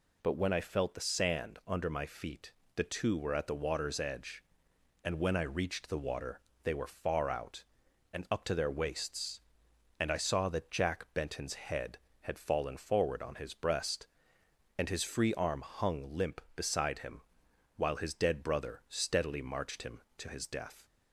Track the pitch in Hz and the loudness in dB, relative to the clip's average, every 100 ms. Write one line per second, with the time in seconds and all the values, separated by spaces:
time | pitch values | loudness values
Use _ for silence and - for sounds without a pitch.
0 | _ _ 85 73 95 87 - 101 92 - | _ _ 0 2 2 2 2 2 2 0
1 | - - 90 80 - - - 92 85 73 | -2 2 2 2 -4 -12 -4 -2 0 -2
2 | 78 - 80 - - _ _ - 87 - | -6 -6 -8 -8 -16 _ _ -4 -4 0
3 | 117 87 73 73 - 73 76 78 73 - | 2 2 2 0 0 -2 0 0 0 -2
4 | 73 64 - - _ _ _ _ _ _ | -4 -4 -10 -16 _ _ _ _ _ _
5 | - 82 92 92 76 76 92 - - 76 | -4 2 2 2 2 0 -2 -4 -4 -2
6 | 67 64 64 - _ _ - 73 65 - | -2 -2 -4 -10 _ _ -2 -2 -4 -4
7 | - 80 69 62 58 - - _ _ _ | 0 2 2 0 -6 -14 -18 _ _ _
8 | _ 87 90 104 - 85 73 69 78 - | _ -10 -2 -4 0 2 2 0 -2 -2
9 | - - - - _ _ _ _ _ _ | -8 -6 -8 -8 _ _ _ _ _ _
10 | 78 76 - 98 95 82 - - 87 80 | 0 2 4 4 4 0 -2 2 2 2
11 | - - 76 - 71 - - 73 60 - | -4 -2 -2 -4 -8 -8 -4 -2 -2 -10
12 | _ _ - - - 76 69 65 - 104 | _ _ -8 -8 2 2 2 -6 2 4
13 | 78 62 - 71 73 - 82 76 - - | 4 0 -6 -8 -10 0 2 4 0 -6
14 | - _ _ _ _ _ _ - 90 90 | -8 _ _ _ _ _ _ -2 0 0
15 | - - 113 - 87 73 - - 101 78 | 0 4 4 4 0 0 -6 0 0 0
16 | 67 78 90 - - - - - 73 69 | -4 0 0 -2 -14 -6 0 2 0 -2
17 | - 69 _ _ _ _ _ - 78 73 | -8 -12 _ _ _ _ _ 0 0 2
18 | 82 - 87 76 73 76 64 - _ - | -4 2 4 4 2 0 0 -10 _ -4
19 | - 90 78 71 65 67 71 - - 57 | 2 2 2 -4 -4 -4 -4 -6 -10 -10
20 | _ - - 69 - - - - - _ | _ -14 -10 -10 -6 -6 -8 -14 -20 _
21 | _ | _